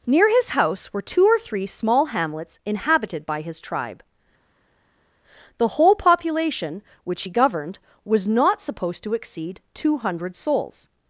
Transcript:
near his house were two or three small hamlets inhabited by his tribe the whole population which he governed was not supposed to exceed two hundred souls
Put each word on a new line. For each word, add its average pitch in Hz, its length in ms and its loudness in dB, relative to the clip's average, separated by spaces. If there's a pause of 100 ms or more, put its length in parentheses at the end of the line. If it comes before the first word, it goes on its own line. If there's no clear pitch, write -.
near 330 240 4
his 480 200 2
house 190 420 0
were 202 100 -6
two - 240 4
or 453 120 6
three 202 280 -4
small 233 420 0
hamlets 165 580 -6
inhabited 214 600 -2
by 151 160 -4
his 160 200 -8
tribe 123 420 -8 (1500)
the 233 100 2
whole 349 260 6
population 320 880 0 (220)
which 175 200 -6
he 190 80 -8
governed 180 500 0 (260)
was 202 240 0
not 247 340 2
supposed 180 420 -6
to 214 100 -4
exceed 185 460 -8 (140)
two 302 240 0
hundred 180 380 -4
souls 214 520 -2 (220)